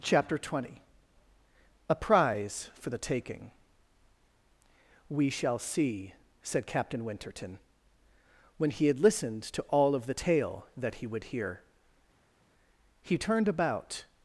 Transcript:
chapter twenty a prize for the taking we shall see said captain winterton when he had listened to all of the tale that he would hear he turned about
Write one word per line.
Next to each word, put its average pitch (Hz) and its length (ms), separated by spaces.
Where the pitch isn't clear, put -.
chapter 147 360
twenty - 420
a 160 60
prize 123 800
for - 160
the 123 100
taking 117 540
we 143 200
shall 127 300
see 107 540
said - 240
captain 127 380
winterton 104 560
when 156 160
he 151 140
had 143 160
listened 120 420
to - 200
all 143 320
of 123 100
the 131 80
tale 120 560
that 120 180
he 127 120
would 107 180
hear 98 380
he 170 160
turned 220 280
about 160 580